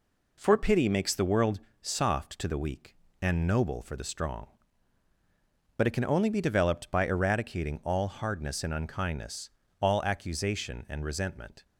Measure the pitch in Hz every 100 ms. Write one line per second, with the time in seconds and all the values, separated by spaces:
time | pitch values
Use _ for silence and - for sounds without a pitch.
0 | _ _ _ _ - 214 - 202 113 98
1 | 95 - 92 107 113 104 - _ - -
2 | 131 69 - - 85 76 76 67 - _
3 | _ _ 92 85 85 113 104 62 - 67
4 | 67 - 78 58 - _ _ _ _ _
5 | _ _ _ _ _ _ _ - 113 123
6 | 120 156 220 214 165 104 87 85 - 92
7 | 92 92 95 107 - 92 76 73 - 92
8 | 98 - 110 95 76 - 82 78 78 -
9 | 92 73 55 - - _ _ _ 98 101
10 | 98 98 90 78 101 104 - 60 - 73
11 | 76 76 95 62 55 - _